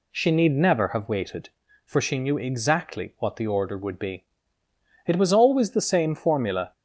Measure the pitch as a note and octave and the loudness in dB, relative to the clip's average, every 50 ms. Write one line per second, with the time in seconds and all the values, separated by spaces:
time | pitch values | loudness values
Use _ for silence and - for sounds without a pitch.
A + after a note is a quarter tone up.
0 | _ _ _ - - E3+ D#3+ D#3+ E3 D#3+ C#3 C#3 E3+ F#3 D#3+ A2 G2+ - - A2+ | _ _ _ -2 0 2 2 4 4 4 4 4 2 2 2 2 0 -2 -2 -6
1 | G#2 - G#2+ G2 F#2 - - F2 - - _ _ _ _ _ _ _ _ - D3 | -4 -2 -4 -4 -4 -6 -8 -12 -12 -14 _ _ _ _ _ _ _ _ -2 -2
2 | - - C#3+ C3 B2+ C#3 D3 C#3+ A2+ C3 C3 A#2+ G#2+ C#3+ D#3 E3+ - - - - | -2 -2 -4 -4 -2 -2 -4 -2 -4 -4 -6 -2 0 0 0 0 -2 -8 -10 -10
3 | F2+ F2+ _ _ A#2 G#2 - - A2+ G#2+ G#2 G2+ G2 F2+ G2+ G2 G2 G2 F#2 F#2 | -10 -10 _ _ -6 -6 -4 -4 -4 -2 0 -2 -2 -2 -6 -6 -6 -8 -6 -6
4 | - F#2+ F#2 F2+ _ _ _ _ _ _ _ _ _ _ _ _ _ _ _ _ | -8 -8 -8 -10 _ _ _ _ _ _ _ _ _ _ _ _ _ _ _ _
5 | _ - E3+ F3 G3 E3+ F#3+ G#3+ A#3+ C4+ C4+ C4+ A#3 F#3+ - A3 - - - F3 | _ -2 0 0 2 4 6 6 6 6 4 2 0 0 0 -4 -2 0 0 0
6 | D#3+ D#3 D3+ - - E3+ D#3 C#3 A#2+ G#2 F#2 F#2 F2+ F2+ _ _ | 0 0 -4 -2 0 0 0 0 0 -2 -2 -2 -4 -6 _ _